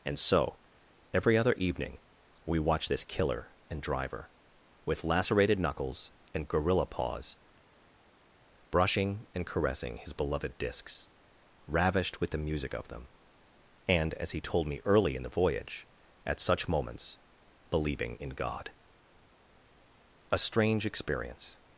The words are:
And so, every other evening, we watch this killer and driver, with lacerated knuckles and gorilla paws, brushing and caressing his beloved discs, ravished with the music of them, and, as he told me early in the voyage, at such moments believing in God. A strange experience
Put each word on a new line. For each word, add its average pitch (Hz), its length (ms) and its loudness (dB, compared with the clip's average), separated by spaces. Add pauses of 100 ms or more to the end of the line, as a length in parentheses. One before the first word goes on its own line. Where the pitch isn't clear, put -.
And 73 120 -4
so, - 400 2 (560)
every 110 240 4
other 113 200 4
evening, 87 400 -2 (480)
we 82 140 2
watch 78 280 2
this 69 160 0
killer 65 460 -2 (200)
and 76 120 -8
driver, 67 480 -4 (560)
with 78 180 -2
lacerated 98 560 4
knuckles 69 520 -4 (220)
and 78 140 -2
gorilla 82 380 4
paws, - 520 -6 (1300)
brushing 98 600 2
and 87 120 -4
caressing 67 540 -4
his - 140 -12
beloved 71 460 -4
discs, - 500 -6 (580)
ravished 87 520 2
with 87 120 -2
the 78 60 -2
music 76 360 -4
of 58 160 -8
them, 58 180 -14 (800)
and, 80 280 4
as - 160 -6
he 78 100 -4
told 82 260 0
me 73 180 -4
early 98 300 6
in 65 80 -6
the 62 60 -8
voyage, 80 580 -2 (400)
at - 120 -2
such - 300 2
moments 65 500 -4 (500)
believing 71 500 -2
in 69 120 -8
God. 58 400 -6 (1600)
A 95 60 2
strange 110 480 2
experience - 720 -6 (200)